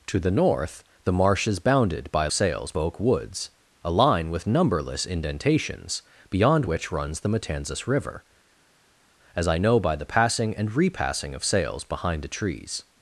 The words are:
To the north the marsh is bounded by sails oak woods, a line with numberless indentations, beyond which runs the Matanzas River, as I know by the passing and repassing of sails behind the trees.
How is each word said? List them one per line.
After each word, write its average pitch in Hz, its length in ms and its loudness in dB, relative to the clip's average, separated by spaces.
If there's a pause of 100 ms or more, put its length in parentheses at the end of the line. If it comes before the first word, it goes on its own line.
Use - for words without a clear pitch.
To 101 120 0
the 87 120 2
north 95 520 0 (200)
the 95 100 2
marsh 95 340 4
is 101 120 0
bounded 123 520 2
by 78 200 2
sails 78 460 -2
oak 80 220 -4
woods, 92 520 -2 (320)
a 87 80 -2
line 90 400 4
with 82 160 -4
numberless 95 580 0
indentations, 78 960 -2 (280)
beyond 127 360 4
which 80 300 -2
runs 73 280 -4
the - 80 -2
Matanzas 73 580 -4
River, - 380 -2 (1120)
as 85 120 0
I 82 120 2
know 110 220 4
by 78 160 0
the 73 80 -8
passing 113 500 2
and 107 200 -2
repassing 73 600 -2
of 65 100 -8
sails 71 400 0
behind 80 380 -2
the 69 60 -8
trees. - 560 -6 (160)